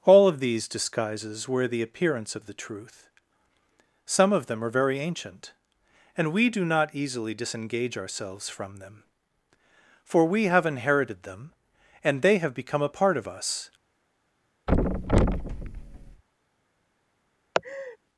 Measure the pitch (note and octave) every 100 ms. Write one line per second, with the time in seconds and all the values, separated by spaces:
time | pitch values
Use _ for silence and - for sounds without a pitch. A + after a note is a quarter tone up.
0 | - G3 G3 C#3+ C3 A2+ - A2 - -
1 | G#2+ G#2+ A2 G#2+ A#2+ B2+ B2+ A#2 A2+ -
2 | F3 B2+ G#2+ A2 - - - G#2 A2+ -
3 | _ _ _ _ _ _ _ _ _ _
4 | - - F#3+ G3 B2+ A2+ A2+ B2 C3+ C3+
5 | D#3 E3 G2 F2+ - _ _ _ _ _
6 | _ - D#3+ F#3 A#3+ A3 E3+ D#3+ D3+ C#3+
7 | C#3+ B2 A2 G#2+ A#2+ A#2 A2 A#2 B2 A#2
8 | F#2+ - G2+ G2 - - G2 G2 F#2+ G#2+
9 | _ _ _ _ _ _ _ _ _ _
10 | _ F3 E3 G#3 G#3 F3+ D#3+ C3+ B2 C#3+
11 | B2 F#2+ G2 F#2+ C#3+ _ _ _ _ _
12 | D#3+ C#3 F3+ G#3 D#3+ B2+ - D3 C#3+ -
13 | G3 D3 G2 F#2+ - - - _ _ _
14 | _ _ _ _ _ _ - - - -
15 | - - - - - - - - - -
16 | - - _ _ _ _ _ _ _ _
17 | _ _ _ _ _ - B4+ C#5 C5 A#4
18 | _